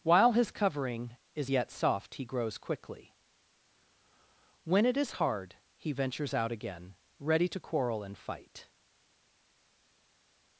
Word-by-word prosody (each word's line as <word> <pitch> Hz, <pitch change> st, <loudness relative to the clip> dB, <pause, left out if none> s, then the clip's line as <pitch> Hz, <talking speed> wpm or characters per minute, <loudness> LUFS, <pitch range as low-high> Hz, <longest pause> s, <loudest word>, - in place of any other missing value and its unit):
While 180 Hz, +9 st, +9 dB
his 235 Hz, 0 st, +4 dB
covering 125 Hz, -, -1 dB, 0.2 s
is 140 Hz, -3 st, -3 dB
yet 130 Hz, -2 st, +2 dB
soft 100 Hz, -, 0 dB
he 135 Hz, -, -6 dB
grows 115 Hz, -4 st, -2 dB
quickly. -, -, -7 dB, 1.5 s
When 195 Hz, +7 st, +5 dB
it 250 Hz, +2 st, +4 dB
is 285 Hz, -3 st, 0 dB
hard, 95 Hz, -3 st, 0 dB, 0.2 s
he 150 Hz, -, -3 dB
ventures 135 Hz, +1 st, -2 dB
out 115 Hz, 0 st, +1 dB
again, 95 Hz, -4 st, -8 dB, 0.2 s
ready 160 Hz, +4 st, +3 dB
to 190 Hz, 0 st, -6 dB
quarrel 120 Hz, -9 st, -1 dB
and 100 Hz, 0 st, -10 dB
fight. -, -, -10 dB
135 Hz, 125 wpm, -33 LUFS, 115-170 Hz, 1.5 s, While